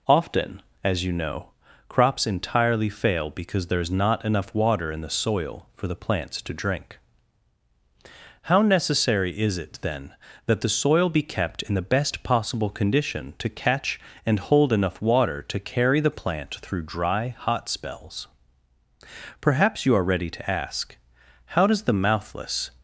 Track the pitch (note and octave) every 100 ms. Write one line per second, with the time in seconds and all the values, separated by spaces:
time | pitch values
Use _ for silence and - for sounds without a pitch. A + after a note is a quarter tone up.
0 | - D3+ - F#2 - F2+ _ _ G2 F#2
1 | F2+ F2 D#2 - - _ _ - _ -
2 | B2+ - A#2+ F#2+ - A#2+ A#2 A2+ G#2+ -
3 | A2+ F2 D#2 E2 F2 G2+ F2 F2+ E2+ F#2
4 | G#2 A2+ A2 G#2 F#2+ G#2+ A2 G#2 E2 D#2
5 | D#2 - A2+ G#2 D2 A1+ - - F2+ E2+
6 | - F#2+ C2+ - - D#2+ G2+ F#2 - -
7 | _ _ _ _ _ _ _ _ _ _
8 | - - - - - F#3 G#3+ F#3+ - C#3+
9 | - G#2 F#2 D#2+ G#2+ F2 - - E2+ D2
10 | C#2 - - - - G#2+ A2 - C#3+ D#3+
11 | F3+ D#3 C#3+ - E2+ - - G2 F2+ C3
12 | D3 - - A#2+ G#2+ A2+ G#2+ - G2+ C3+
13 | D3 D#2 C2+ - A2 - - C3 - -
14 | - - - G#2 - D3 C#3+ G#2+ F#2+ -
15 | A2 B2 G#2+ D2 - G2+ - - B2 D3
16 | D3+ - F#2+ D#2 C#2+ - - F#2 D#2+ E2+
17 | E2+ G2+ B2 A#2 - A#2 - - C#2 -
18 | - - - _ _ _ _ _ _ _
19 | - - - - - C3+ G#3 A3 C3+ G#2+
20 | F2+ F2+ E2+ - - F2+ C#2 - - -
21 | _ _ _ _ _ - G3+ D3 - G2+
22 | G2 G#2+ - - - - - -